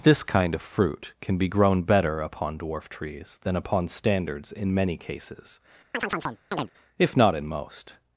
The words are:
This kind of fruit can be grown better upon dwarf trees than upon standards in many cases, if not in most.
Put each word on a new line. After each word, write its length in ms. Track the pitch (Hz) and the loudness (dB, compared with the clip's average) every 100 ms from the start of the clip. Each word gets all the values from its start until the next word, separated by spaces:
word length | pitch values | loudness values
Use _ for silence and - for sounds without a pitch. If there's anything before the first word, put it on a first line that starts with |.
This 200 | 156 147 | 6 6
kind 320 | - 98 87 | 4 2 2
of 80 | 80 | -2
fruit 500 | - - 87 - - _ | -4 0 0 0 -14 _
can 160 | - 92 | -4 0
be 100 | 92 | 0
grown 360 | 98 101 92 | 4 4 4
better 380 | 85 101 80 78 | 4 4 4 -2
upon 360 | 78 - 76 78 | -6 -6 -6 -6
dwarf 320 | 80 78 - | -6 -8 -10
trees 480 | - 78 71 - - | -12 -12 -12 -16 -8
than 120 | 98 | -2
upon 320 | 92 - 98 87 | -2 0 -2 -2
standards 640 | - 117 95 80 73 73 | -2 0 0 -2 -8 -10
in 220 | - 98 | -6 0
many 240 | 95 95 78 | 2 0 -2
cases, 640 | - 71 - - - - _ _ _ - 202 190 147 117 _ 175 127 _ _ _ | -8 -12 -12 -16 -18 -20 _ _ _ -8 -4 -4 -6 -8 _ -6 -6 _ _ _
if 180 | 175 135 | 2 6
not 180 | 107 | 4
in 120 | 78 73 | 4 -4
most. 480 | 78 - - - - _ | -8 -8 -16 -20 -20 _